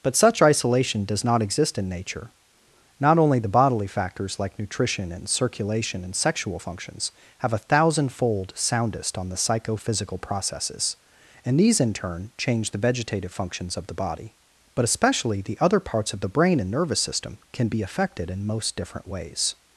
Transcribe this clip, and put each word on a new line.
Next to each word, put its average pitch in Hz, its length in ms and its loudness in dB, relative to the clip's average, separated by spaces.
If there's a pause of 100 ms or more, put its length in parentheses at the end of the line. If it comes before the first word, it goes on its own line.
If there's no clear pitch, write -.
But - 120 -2
such 226 260 6
isolation 127 640 4
does 104 180 -2
not 117 180 4
exist 110 360 0
in 98 100 -4
nature. 90 440 -8 (680)
Not 151 180 6
only 151 220 6
the 107 100 -2
bodily 120 380 4
factors 95 520 -4
like 98 200 -4
nutrition 101 520 -2
and 95 180 -10
circulation 110 760 -2
and 92 120 -10
sexual 110 440 -2
functions - 540 -10 (280)
have 117 140 -2
a 104 60 0
thousandfold 139 960 2
soundest 110 600 -2
on 92 120 -6
the 92 80 -6
psychophysical 107 840 -2
processes, - 760 -6 (480)
and 127 140 2
these 214 200 6
in 117 140 2
turn 90 440 -6
change 113 340 0
the 107 80 -6
vegetative 113 540 -2
functions 90 440 -6
of 92 100 -8
the 95 80 -10
body, 92 400 -6 (400)
but 123 100 2
especially 113 560 2
the 98 200 -8
other 180 200 6
parts - 320 -2
of 98 80 -8
the 101 80 -2
brain 160 300 4
and 92 120 0
nervous 139 300 0
system - 380 -6 (140)
can 117 160 0
be 110 140 0
affected 92 480 -4
in 98 160 -4
most 107 280 -2
different - 340 -8
ways. - 480 -6 (220)